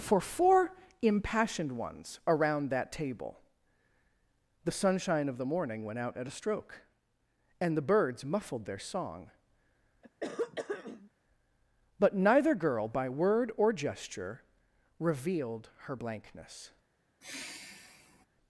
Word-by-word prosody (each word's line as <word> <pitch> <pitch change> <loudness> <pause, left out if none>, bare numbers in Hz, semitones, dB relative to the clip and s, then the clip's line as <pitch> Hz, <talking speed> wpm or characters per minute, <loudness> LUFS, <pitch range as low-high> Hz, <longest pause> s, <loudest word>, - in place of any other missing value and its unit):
For 210 -3 +4
four 370 - +5 0.3
impassioned 210 - +2
ones 115 -2 -9
around 150 -4 +3
that 130 -2 -1
table 140 -6 -7 1.3
the 170 - 0
sunshine 180 -6 +2
of 130 - -7
the 130 - -4
morning 135 -8 -3
went 105 +3 -7
out 120 0 -5
at 125 +1 -6
a 140 - -10
stroke, 215 -1 -5 0.8
and 170 -3 +1
the 155 - +1
birds 130 - +3
muffled 205 +9 -4
their - - -8
song. - - -7 2.7
But 235 - +5
neither 255 +12 +7
girl 120 - 0
by 130 +4 -2
word 200 - +2
or 215 +1 +5
gesture - - -7 0.6
revealed 150 -7 -2
her 135 - -8
blankness. 115 -4 -11
160 Hz, 105 wpm, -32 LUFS, 130-205 Hz, 2.7 s, neither